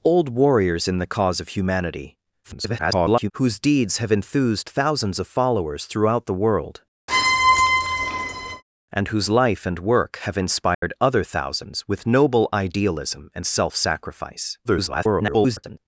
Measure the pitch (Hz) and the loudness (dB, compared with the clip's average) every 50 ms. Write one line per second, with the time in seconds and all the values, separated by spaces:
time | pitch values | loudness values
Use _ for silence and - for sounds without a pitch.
0 | - 160 170 180 165 135 117 123 139 143 135 110 95 90 85 85 - 95 92 90 | 4 4 4 4 2 0 2 2 4 6 6 4 4 2 0 0 0 -2 0 -2
1 | 90 - - 110 98 92 87 85 85 - - 101 92 92 92 92 87 82 73 71 | -2 -4 -2 0 0 0 0 -2 -6 -6 -6 -4 -2 0 0 -2 -2 -4 -6 -8
2 | 67 - _ _ _ _ _ _ _ - - - - 98 117 - 80 85 98 92 | -12 -14 _ _ _ _ _ _ _ -18 -12 -10 -6 -6 -4 -2 -2 0 2 2
3 | 85 101 110 120 - 101 _ - 131 123 104 - - 147 147 139 120 95 - - | 4 4 2 2 0 -2 _ 0 0 0 0 0 0 2 2 2 2 0 -2 -2
4 | 117 98 107 104 95 - - 143 135 120 107 95 - - - 135 135 151 151 131 | 0 2 2 0 0 -2 -2 0 2 2 0 -2 -4 -6 -4 -2 0 0 0 0
5 | 117 101 87 - 90 - - 127 127 127 120 101 85 76 73 71 - - - 110 | -2 -2 -2 -4 -6 -4 -2 0 0 2 2 0 -2 -4 -6 -8 -10 -6 0 2
6 | 104 107 117 120 _ - 98 92 104 113 107 85 73 78 - - _ _ _ _ | 2 2 2 0 _ -4 -2 0 2 2 2 0 -2 -6 -14 -18 _ _ _ _
7 | _ - - 1047 1017 1017 1047 1017 1047 1047 1047 1047 1017 1017 1047 1047 1047 1047 1047 1047 | _ -2 -2 0 2 2 0 2 4 4 4 4 4 2 2 0 -2 -2 -4 -4
8 | 1017 1017 1017 1017 1017 1017 1017 1017 1017 1017 1017 1017 _ _ _ _ _ _ - 98 | -4 -6 -6 -8 -10 -10 -12 -14 -14 -14 -16 -16 _ _ _ _ _ _ -4 -4
9 | 98 - 110 107 95 98 107 120 131 120 95 - - 92 87 87 87 104 123 113 | -2 0 0 0 0 2 4 4 4 2 0 -2 -4 -6 -6 -4 0 2 2 2
10 | 82 - - - - 107 92 101 92 90 - - - 90 87 - - 85 - _ | 2 0 -6 -8 -8 -4 -2 -2 0 0 0 0 2 0 0 0 -2 -6 -2 _
11 | 120 135 131 107 87 - - 85 69 67 69 - - 67 69 - - - 101 - | 0 2 2 0 -2 0 -4 -6 -4 -4 -6 -8 -8 -8 -10 -10 -4 -4 -4 -2
12 | - 113 117 131 147 143 123 117 110 - - 104 95 92 - 101 101 101 82 76 | 0 2 4 4 4 4 4 2 2 2 0 -2 -2 -2 -2 0 0 0 0 -2
13 | 69 - - 71 73 - _ 87 90 - - - 92 76 - - - 90 78 76 | -4 -6 -6 -8 -12 -12 _ -6 -4 -2 0 0 0 0 0 -2 0 0 -2 -2
14 | - 76 73 - - - - - - - - _ _ - 98 80 95 - - - | -6 -14 -10 -10 -12 -12 -10 -10 -10 -10 -10 _ _ 0 2 2 2 -2 -4 -2
15 | - 110 104 85 104 101 - - 139 131 107 107 - - - - _ | 0 2 2 2 0 2 2 4 2 2 0 -2 -10 -16 -18 -18 _